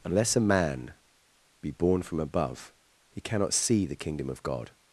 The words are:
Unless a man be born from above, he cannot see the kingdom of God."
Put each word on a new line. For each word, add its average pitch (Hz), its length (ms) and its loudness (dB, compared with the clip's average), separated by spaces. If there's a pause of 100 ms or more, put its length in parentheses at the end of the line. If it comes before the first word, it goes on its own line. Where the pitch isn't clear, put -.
Unless 98 320 2
a 127 40 6
man 85 540 2 (680)
be 76 100 -4
born 90 300 2
from 85 180 -4
above, 73 540 -4 (360)
he - 120 -12
cannot 101 320 -2
see 107 320 2
the 71 100 -6
kingdom 71 340 -6
of 65 140 -10
God." 64 280 -6 (220)